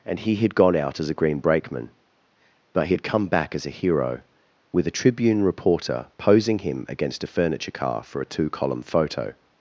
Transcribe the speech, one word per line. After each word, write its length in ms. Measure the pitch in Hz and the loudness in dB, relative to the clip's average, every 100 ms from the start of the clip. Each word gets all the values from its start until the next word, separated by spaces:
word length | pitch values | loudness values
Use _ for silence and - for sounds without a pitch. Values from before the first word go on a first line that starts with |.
And 140 | - 90 | -6 -4
he 160 | 110 | -2
had 200 | 107 110 | 2 2
gone 200 | - 92 | 4 4
out 240 | 82 71 - | 4 -2 -4
as 100 | 76 | -6
a 60 | |
green 240 | 78 78 76 | 0 0 0
brakeman, 520 | 80 80 - 65 58 _ _ _ _ _ _ _ _ | 2 0 0 -10 -10 _ _ _ _ _ _ _ _
but 140 | 90 82 | -2 0
he 80 | |
had 120 | 90 | 0
come 240 | - 110 95 | 0 -2 0
back 280 | 90 76 | -2 -2
as 100 | 76 | -6
a 120 | 71 - | -10 -4
hero, 440 | 92 76 62 64 _ _ _ _ _ | 0 0 0 -6 _ _ _ _ _
with 160 | 87 85 | 0 0
a 100 | - | 2
Tribune 460 | - 117 117 107 | 2 4 2 4
reporter 640 | 95 - 98 82 - 62 65 - | 2 2 0 2 0 -6 -8 -2
posing 400 | - 107 107 107 | 6 6 6 -2
him 260 | 90 67 - | -2 -6 -8
against 360 | 71 71 - | -6 -4 -4
a 100 | - | -6
furniture 380 | - 85 76 - | 0 0 -2 -6
car 320 | - 67 57 | -6 -6 -6
for 180 | - 71 | -8 -10
a 60 | - | -6
two 220 | - 78 | -2 -4
column 340 | - 69 62 | -2 -4 -4
photo. 500 | - 85 78 - 52 - _ _ | -2 0 0 -4 -8 -12 _ _